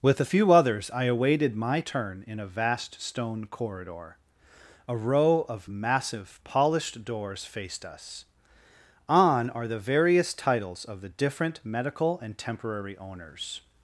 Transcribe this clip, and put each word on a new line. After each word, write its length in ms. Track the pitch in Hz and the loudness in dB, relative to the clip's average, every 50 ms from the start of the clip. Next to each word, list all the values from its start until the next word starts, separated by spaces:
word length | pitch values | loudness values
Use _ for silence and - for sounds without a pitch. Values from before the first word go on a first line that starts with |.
| - | 6
With 160 | 135 135 - | 4 4 4
a 60 | |
few 300 | 139 - - 190 214 190 | 0 2 4 4 8 10
others 380 | 175 170 147 127 107 107 95 - | 8 8 8 6 0 -2 -4 -8
I 120 | 117 123 127 | -4 -2 0
awaited 520 | 123 123 117 127 135 151 151 151 135 107 | 0 2 2 4 2 4 2 2 0 0
my 240 | 110 113 120 - 170 | -2 -2 -2 -2 -2
turn 440 | 156 - - 135 110 98 92 95 101 | -4 -4 -4 -4 -4 -4 -8 -12 -12
in 120 | 113 107 107 | -12 -10 -10
a 60 | 104 | -10
vast 560 | 95 92 107 113 117 120 117 - - - - | -8 -4 -2 0 0 0 -2 -4 -14 -14 -14
stone 440 | - - - 127 120 113 113 110 110 | -14 -8 -6 -4 -4 -4 -6 -8 -8
corridor. 720 | 107 - - 120 107 98 92 92 87 85 85 85 80 - _ _ _ _ _ _ _ - - - - - _ _ | -10 -8 -6 -6 -6 -6 -8 -10 -12 -12 -12 -14 -16 -18 _ _ _ _ _ _ _ -20 -20 -20 -20 -20 _ _
A 80 | - 123 | -8 -6
row 520 | 113 107 120 135 143 151 160 165 165 - - | -4 0 2 4 4 6 6 4 2 0 -4
of 180 | 117 101 - | -8 -10 -10
massive, 720 | - 101 101 107 117 131 135 - - - 107 95 - - - _ | -10 -8 -4 0 0 0 0 0 -4 -8 -10 -12 -16 -20 -20 _
polished 580 | - - 135 143 151 160 160 - - - 120 107 | -2 2 4 4 4 4 0 -2 -4 -12 -12 -10
doors 420 | - 117 107 104 98 98 - - | -8 -6 -6 -6 -8 -10 -12 -14
faced 380 | - - 110 98 92 - - - | -10 -10 -10 -8 -8 -10 -12 -12
us. 420 | 87 73 - - - - - - _ _ _ _ _ _ _ _ _ _ - - _ _ _ _ - | -14 -14 -16 -16 -16 -16 -16 -18 _ _ _ _ _ _ _ _ _ _ -20 -20 _ _ _ _ 4
On 400 | 151 180 190 170 143 120 117 123 | 6 8 8 8 6 4 0 -2
are 160 | - 117 117 | -4 -6 -4
the 120 | 110 113 110 | -4 -4 -4
various 560 | 95 123 135 151 165 175 175 175 175 175 - | -2 2 2 4 6 6 6 4 4 2 -6
titles 500 | - - 139 123 113 101 90 90 - - | -2 2 2 2 2 0 -6 -10 -12 -12
of 160 | - 104 92 | -12 -12 -12
the 80 | 98 | -12
different 540 | 95 - - 139 139 135 - 165 160 160 - - | -14 -4 -2 -2 -2 0 -2 -4 -4 -4 -8 -10
medical 560 | 110 110 120 123 143 - - 160 165 175 185 | -6 -4 -4 -4 -4 -4 -2 -2 -2 -2 -4
and 160 | 117 110 104 | -8 -12 -12
temporary 600 | - - 120 110 107 - 113 107 104 98 98 98 | -8 -8 -8 -8 -6 -6 -6 -6 -6 -6 -10 -12
owners. 640 | 90 95 95 95 90 85 78 - - - - - - _ _ _ _ | -12 -14 -14 -14 -14 -16 -16 -14 -14 -12 -12 -12 -14 _ _ _ _